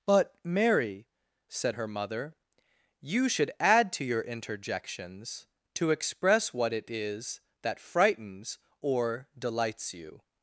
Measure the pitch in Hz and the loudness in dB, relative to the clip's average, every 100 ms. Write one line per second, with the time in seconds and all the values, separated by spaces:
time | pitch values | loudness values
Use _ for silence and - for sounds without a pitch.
0 | - 202 175 _ 175 180 233 185 113 98 | 6 6 4 _ -2 2 4 4 2 -6
1 | - _ _ _ _ - 127 113 110 104 | -14 _ _ _ _ -4 -2 -2 -6 -4
2 | 101 110 147 - _ _ _ _ _ _ | -4 -6 -8 -14 _ _ _ _ _ _
3 | 139 214 262 - 143 - 180 226 208 - | -4 0 0 2 0 2 6 6 4 -2
4 | 131 113 - 117 110 104 107 95 - - | -2 -2 -2 -8 -8 -8 -4 -6 -6 -12
5 | 90 95 113 - _ _ _ - 165 151 | -12 -12 -14 -16 _ _ _ -2 0 2
6 | - - 185 220 - 123 117 110 104 113 | -2 0 2 4 2 -2 0 0 -4 -4
7 | 104 104 123 - _ _ 117 104 - 170 | -4 -6 -10 -14 _ _ -6 -6 -4 4
8 | 208 190 107 95 101 - _ _ 147 127 | 4 2 -10 -12 -14 -14 _ _ 0 0
9 | 117 117 135 123 120 113 113 107 - 87 | 0 -4 -10 -8 -4 0 -2 -4 -12 -12
10 | 78 - _ _ | -14 -16 _ _